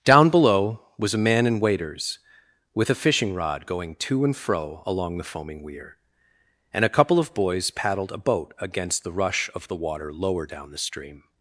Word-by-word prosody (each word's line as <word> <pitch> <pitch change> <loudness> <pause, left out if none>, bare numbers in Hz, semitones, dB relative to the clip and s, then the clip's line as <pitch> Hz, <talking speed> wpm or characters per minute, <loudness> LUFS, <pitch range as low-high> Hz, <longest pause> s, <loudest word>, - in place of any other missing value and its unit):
Down 145 +5 +10
below 110 - +5 0.2
was 105 -1 -1
a 110 - 0
man 115 +2 +4
in 115 -2 +2
waders 95 -8 -1 0.6
with 110 +3 0
a 135 - +4
fishing 125 -11 +2
rod 75 -5 -4
going 90 -3 -7
to 135 - -1
and 140 0 +3
fro 80 - -4
along 90 -2 -3
the 90 - -8
foaming 75 -2 -10
weir, 75 -1 -15 0.8
and 110 +2 +3
a - - +3
couple 150 +4 +5
of 165 0 -2
boys 90 -2 0
paddled 95 +1 -3
a - - -8
boat - - -1
against 90 -4 -3
the - - -8
rush - - 0
of - - -10
the - - -6
water 80 -3 -6
lower 90 -1 -3
down 70 -1 -14
the 75 - -17
stream. 70 0 -6
95 Hz, 195 wpm, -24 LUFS, 80-115 Hz, 0.8 s, Down